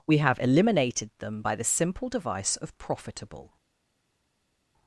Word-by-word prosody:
We 155 -1 +6
have 130 -4 +3
eliminated 130 - +3
them 110 0 -9
by 105 0 -1
the 115 - -7
simple 180 - +1
device 105 - -2
of - - -13
profitable. - - -10
130 Hz, 125 wpm, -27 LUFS, 110-180 Hz, -, We